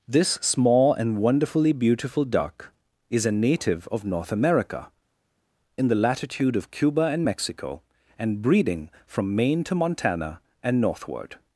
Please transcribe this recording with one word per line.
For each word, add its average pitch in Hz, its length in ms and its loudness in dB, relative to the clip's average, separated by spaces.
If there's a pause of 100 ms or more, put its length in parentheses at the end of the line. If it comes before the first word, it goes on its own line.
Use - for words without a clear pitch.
This 147 340 2
small 127 520 4
and 113 260 -2
wonderfully 147 540 2
beautiful 123 520 0
duck 95 480 -4 (380)
is 113 160 0
a 110 40 2
native 107 600 0
of 107 120 -6
North 87 280 -4
America, 113 580 -2 (880)
in 135 100 0
the 117 80 4
latitude 123 640 0
of 92 160 -4
Cuba 147 300 0
and 160 260 -2
Mexico - 560 -6 (360)
and 107 240 -4
breeding 110 480 2 (160)
from 101 300 -4
Maine 143 300 0
to 190 100 -4
Montana 92 640 -2 (240)
and 123 160 2
northward. 78 560 -4 (200)